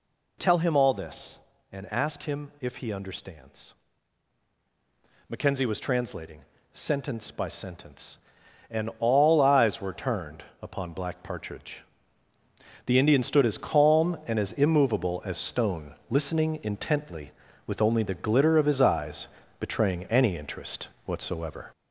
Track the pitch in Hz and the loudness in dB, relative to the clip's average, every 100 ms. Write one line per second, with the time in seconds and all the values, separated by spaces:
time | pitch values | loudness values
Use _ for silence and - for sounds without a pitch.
0 | _ _ _ _ 190 175 170 151 135 104 | _ _ _ _ 2 2 4 4 4 2
1 | 80 - - - _ _ _ 98 98 110 | -6 -10 -14 -16 _ _ _ -12 -6 -2
2 | 147 - - 143 143 - 123 - 110 98 | -2 -4 -8 -8 -8 -8 -8 -6 -6 -6
3 | 98 - - 80 67 - - _ _ _ | -8 -10 -14 -16 -20 -18 -18 _ _ _
4 | _ _ _ _ _ _ _ _ _ _ | _ _ _ _ _ _ _ _ _ _
5 | _ _ _ 120 143 135 123 107 - 123 | _ _ _ 0 0 2 0 0 0 0
6 | 123 87 80 76 - _ _ - - 143 | 0 -8 -12 -14 -20 _ _ -10 -4 -2
7 | - 113 - - 90 - 98 85 76 - | -2 -8 -8 -6 -6 -4 -10 -12 -16 -12
8 | - - _ _ - - _ 113 110 - | -12 -14 _ _ -20 -20 _ -4 -4 0
9 | 117 135 151 160 135 139 113 - 98 90 | 2 4 4 6 6 6 4 0 -8 -4
10 | 135 107 78 80 - _ 101 - 87 82 | -2 -2 -4 -14 -20 _ -10 -8 -6 -4
11 | 90 - - 87 - 69 - - - _ | -6 -8 -8 -8 -8 -12 -14 -18 -20 _
12 | _ _ _ _ _ _ - - - 127 | _ _ _ _ _ _ -20 -10 2 4
13 | 147 139 - 147 120 - - 151 151 156 | 6 4 4 4 4 0 0 4 6 4
14 | 170 175 - 110 101 - 151 156 135 104 | 2 -2 -2 -2 -2 2 4 4 4 2
15 | 90 90 101 87 - - 110 85 76 - | -2 -4 -4 -4 -2 0 0 -2 -8 -16
16 | _ 135 - 160 156 156 107 104 - 147 | _ 0 0 0 0 -2 -4 -4 -2 -2
17 | - 82 73 _ - - - 101 110 117 | -2 -12 -12 _ -20 -16 -6 2 4 4
18 | 98 90 107 117 156 160 147 135 117 80 | 0 -2 2 4 6 4 2 4 4 4
19 | 76 - - - - _ - - 104 87 | -4 -8 -10 -16 -20 _ -6 0 2 0
20 | 90 120 123 85 76 - 76 - - _ | 2 2 4 0 -8 -10 -10 -10 -12 _
21 | - 85 - 82 82 73 - _ _ | -6 -4 -4 -4 -4 -8 -16 _ _